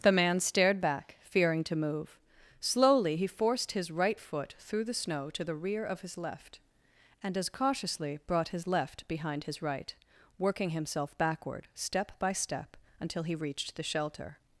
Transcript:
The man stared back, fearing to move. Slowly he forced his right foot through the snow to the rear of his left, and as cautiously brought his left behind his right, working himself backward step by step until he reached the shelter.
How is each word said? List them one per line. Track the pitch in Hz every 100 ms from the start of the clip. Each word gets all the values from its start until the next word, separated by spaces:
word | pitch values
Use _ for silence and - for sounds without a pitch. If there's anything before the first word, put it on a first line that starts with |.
The | 208
man | 190 175 180
stared | - 208 185 196
back, | 175 143 - -
fearing | - 196 170 160
to | 156
move. | 160 151 151 160 - _ _ - _
Slowly | - 240 262 269 175 160
he | 185
forced | - 220 247 -
his | 208 170
right | 160 190 -
foot | - 151 139 -
through | - 214
the | 226
snow | 240 - 151 143
to | -
the | 170
rear | 151 185 214
of | 220 185
his | 175 -
left, | 165 156 - - _ _ _ _ _ _
and | 196 190
as | 175
cautiously | - 269 269 190 - 151 151
brought | - 170 160
his | 180
left | 170 185 139 - -
behind | 160 156 147
his | 151 143
right, | 156 135 - - _ _ _ -
working | 190 - 185
himself | 160 156 156 143 -
backward | 160 160 - - -
step | - - 185 208 -
by | 190
step | 196 - 139 - - - -
until | 165 170
he | 165
reached | 160 151 139 -
the | -
shelter. | 156 156 151 - - 147 _ _